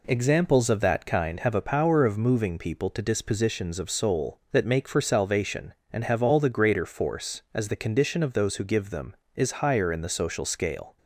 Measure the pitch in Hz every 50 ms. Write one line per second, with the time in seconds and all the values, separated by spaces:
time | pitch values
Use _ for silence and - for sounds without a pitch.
0 | _ - 135 120 120 135 147 165 180 - 147 131 117 120 113 98 98 92 82 -
1 | - - - 92 82 80 85 - - 123 110 98 - - - 143 156 165 160 151
2 | 135 113 101 107 113 123 127 117 110 92 85 80 - 82 80 - 95 95 _ -
3 | 104 113 110 - - - 113 98 113 110 - - 101 87 82 95 82 - - -
4 | - 107 92 80 71 58 - _ _ _ - 135 - 107 127 135 - - - 151
5 | - - 127 107 98 95 104 104 98 - - - - 92 - _ _ _ - 110
6 | 117 - 120 113 120 - 147 156 147 131 113 107 107 110 98 87 82 - - -
7 | 90 71 58 - - - - - _ _ - 110 110 104 110 - - 113 110 131
8 | 143 - - 170 160 135 123 110 104 98 - - 101 98 110 107 101 98 90 78
9 | 65 - - _ _ _ _ - 127 123 - - - 147 135 110 92 85 82 82
10 | 82 85 - - 85 76 - - 71 - - - 92 82 69 50 50 - _ _
11 | _